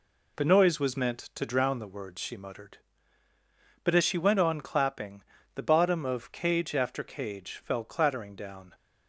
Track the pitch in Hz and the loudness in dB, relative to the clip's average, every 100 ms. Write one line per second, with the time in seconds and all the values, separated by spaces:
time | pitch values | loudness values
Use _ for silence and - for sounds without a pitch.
0 | _ _ _ - 151 190 185 156 139 135 | _ _ _ -2 6 8 6 4 -2 0
1 | 123 120 - - 127 123 135 131 107 98 | -2 -2 -12 -8 -2 2 2 -2 -6 -10
2 | 95 90 - 104 98 95 98 - _ _ | -10 -10 -10 -10 -12 -14 -18 -20 _ _
3 | _ _ _ _ _ _ _ _ - 170 | _ _ _ _ _ _ _ _ 2 2
4 | - 175 180 214 165 156 - 151 139 - | 2 0 2 4 2 0 -2 0 0 -2
5 | 101 101 _ - _ - 117 156 175 170 | -12 -12 _ -20 _ -8 4 4 6 0
6 | 135 123 - - 170 170 165 143 123 - | -2 -4 -6 -4 0 0 0 -2 -2 -4
7 | 123 - 117 101 92 - - 123 113 - | -10 -6 -6 -6 -10 -16 -4 -4 -4 0
8 | 151 127 101 98 101 95 92 - _ _ | 0 0 -10 -12 -12 -12 -18 -20 _ _